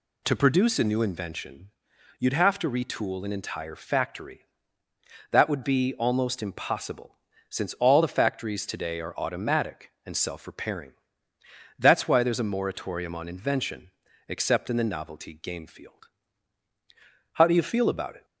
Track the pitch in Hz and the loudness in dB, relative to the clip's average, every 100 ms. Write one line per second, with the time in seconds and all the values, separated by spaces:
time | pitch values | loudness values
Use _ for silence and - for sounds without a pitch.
0 | _ _ - 117 135 147 226 - 110 110 | _ _ -2 4 4 6 2 2 2 2
1 | 107 85 85 80 69 69 98 _ _ _ | 0 -2 -8 -8 -12 -16 -20 _ _ _
2 | - _ 127 143 185 190 156 123 123 - | -20 _ -2 2 2 2 -2 -2 -4 -4
3 | 101 92 101 101 - 80 80 78 - 135 | -4 -4 -4 -6 -6 -8 -8 -12 -2 -2
4 | 127 - 73 - _ _ _ _ _ _ | -2 -8 -16 -16 _ _ _ _ _ _
5 | _ - - 117 147 143 127 135 127 131 | _ -20 2 4 4 0 0 0 0 0
6 | 120 127 127 - 104 92 - 110 - - | 0 2 -2 -4 -6 -8 -6 -6 -6 -12
7 | - _ _ _ _ - 101 - 123 143 | -14 _ _ _ _ -6 -4 2 6 6
8 | 160 - 117 - 110 104 - 87 85 82 | 4 4 2 2 -6 -6 -6 -6 -4 -4
9 | 82 - 80 87 113 156 120 - - _ | -6 -6 -6 -4 0 0 -2 -10 -20 _
10 | - 82 - 76 - - - 95 69 _ | -10 -4 -4 -6 -12 -8 -6 -6 -10 _
11 | _ _ _ _ - - - - 127 160 | _ _ _ _ -20 -20 -20 4 6 6
12 | - 131 123 117 107 98 95 - - 87 | 4 4 4 0 -2 -2 -2 -4 -6 -4
13 | 87 85 85 90 117 139 - 67 90 _ | -4 -6 -8 -6 -2 -2 -4 -10 -16 _
14 | _ _ - - - 120 - 117 113 82 | _ _ -10 -6 0 0 2 -2 0 -2
15 | 82 78 - 78 - 87 78 - 71 _ | -8 -12 -14 -12 -10 -10 -10 -18 -20 _
16 | - _ _ _ _ _ _ _ _ _ | -20 _ _ _ _ _ _ _ _ _
17 | - _ _ - 170 170 - 233 226 - | -20 _ _ 4 6 6 2 2 2 0
18 | 71 - _ _ | -8 -10 _ _